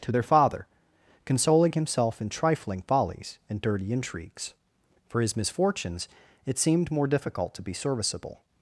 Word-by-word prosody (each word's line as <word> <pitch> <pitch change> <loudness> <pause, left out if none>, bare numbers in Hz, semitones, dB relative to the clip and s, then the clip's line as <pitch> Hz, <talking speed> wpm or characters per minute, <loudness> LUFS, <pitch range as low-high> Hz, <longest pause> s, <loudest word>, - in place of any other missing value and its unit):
To - - -5
their 120 0 +2
father, 150 +2 +4 0.6
consoling 155 +6 +5
himself 125 -8 0
in 105 - -4
trifling 110 - -1
follies - - -1
and 105 -1 -5
dirty 100 -1 -2
intrigues 120 -10 -6 0.6
for 120 - 0
his 110 -3 0
misfortunes, 105 - -1 0.4
it 130 -2 -3
seemed 165 0 +3
more 145 -2 +1
difficult 140 -11 -2
to 95 - -11
be 95 -1 -8
serviceable. 110 +3 -3
125 Hz, 145 wpm, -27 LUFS, 100-155 Hz, 0.6 s, consoling